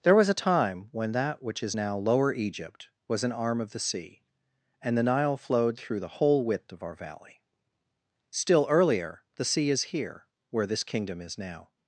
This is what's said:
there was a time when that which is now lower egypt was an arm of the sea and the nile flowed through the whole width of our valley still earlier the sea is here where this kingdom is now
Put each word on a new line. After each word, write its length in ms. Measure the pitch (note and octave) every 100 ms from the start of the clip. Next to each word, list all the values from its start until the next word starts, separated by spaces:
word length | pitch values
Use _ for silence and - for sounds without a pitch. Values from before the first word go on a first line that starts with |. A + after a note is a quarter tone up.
there 120 | F3
was 140 | G#3 G3+
a 40 |
time 560 | G3 F#3 F3 G#2+ F#2 G#2
when 200 | A2+ A2
that 320 | A#2+ C#3+ C#3+
which 180 | A#2+ G#2+
is 140 | A2
now 240 | A2 G#2 G2+
lower 360 | G#2 B2+ C#3
egypt 560 | - G#2 F2 D#2+ _ - _ -
was 160 | A2
an 80 | B2
arm 260 | A#2 A#2 A#2
of 120 | G#2+
the 100 | A2
sea 420 | - F#2+ E2 - _ _ _ _ _ _
and 160 | B2+ A#2
the 60 |
nile 320 | A#2+ C3 D3
flowed 420 | C3+ - B2 A#2 A#2
through 220 | - G#2+
the 80 | F2+
whole 380 | - D3 C#3+
width 260 | A#2 G2+ -
of 100 | F2
our 140 | E2+
valley 480 | E2 E2 D#2 - - _ _ _ _ _ _ _ _ _
still 340 | - - E3 C#3
earlier 560 | D3+ F3 G#2 E2 - _
the 80 | -
sea 260 | C3 - D3
is 160 | C3+
here 420 | - E3 F#2+ - _ _ _
where 160 | A#2 G2+
this 180 | G#2+
kingdom 340 | - A#2 G2 F2
is 180 | F2 -
now 340 | F#2+ E2 - _